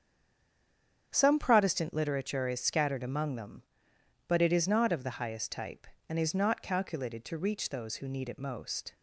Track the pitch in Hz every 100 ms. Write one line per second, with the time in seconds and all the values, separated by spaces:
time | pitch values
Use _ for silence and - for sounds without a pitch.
0 | _ _ _ _ _ _ _ _ _ _
1 | _ - 277 294 - 220 190 - 165 -
2 | 147 139 - 135 127 123 - 165 147 135
3 | 123 143 151 123 104 - _ _ _ _
4 | _ _ - 170 170 175 170 214 233 156
5 | 127 - 120 110 - - 101 - - -
6 | - 160 160 190 202 233 - 185 190 147
7 | 123 117 - 160 190 208 - 131 113 -
8 | 135 135 127 - 139 113 - - - _